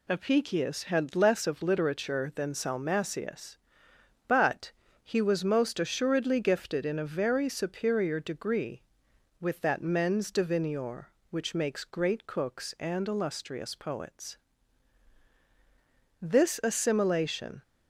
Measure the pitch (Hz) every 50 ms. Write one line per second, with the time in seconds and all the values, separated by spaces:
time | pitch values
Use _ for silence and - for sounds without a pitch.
0 | _ - 180 175 - - 269 285 285 - 190 170 131 123 147 - - - 180 165
1 | 156 135 - 180 196 214 226 - - 170 151 - 170 170 190 185 165 147 143 -
2 | - - 139 135 131 147 - - 143 143 143 - - 131 131 127 135 151 180 202
3 | 190 - - - - - - - - - - _ _ _ _ _ - - - -
4 | _ _ _ _ _ - 247 262 208 131 - - - - _ _ _ _ _ _
5 | _ - - 226 214 202 202 180 185 196 214 233 240 226 - - 170 - - -
6 | 254 262 269 269 233 254 262 254 208 202 185 175 - - - 139 127 151 151 156
7 | 156 147 151 170 202 226 247 269 285 269 - - 208 180 - - - 226 233 220
8 | 196 165 156 160 151 - 165 - - 208 233 214 131 117 120 - _ _ _ _
9 | _ _ _ _ _ _ _ _ 170 175 165 - - 156 139 - - 165 175 170
10 | 170 175 196 214 196 - _ 208 180 165 170 170 160 156 147 143 131 120 120 135
11 | 143 - _ _ _ _ - 165 156 - - 165 156 143 135 - - _ - 170
12 | 175 180 214 226 - - - 175 143 127 _ - - - - - - 165 175 185
13 | 196 208 214 208 180 147 - - - - 139 - - - - _ - 156 139 104
14 | 82 - _ _ - - - _ _ _ _ _ _ _ _ _ _ _ _ _
15 | _ - _ _ _ _ _ _ _ _ _ _ _ _ _ _ _ _ _ _
16 | _ _ _ _ 185 160 180 262 330 330 - - - 226 - - - 233 220 214
17 | 202 185 175 165 160 151 - - - - - 143 _ _ _ _ _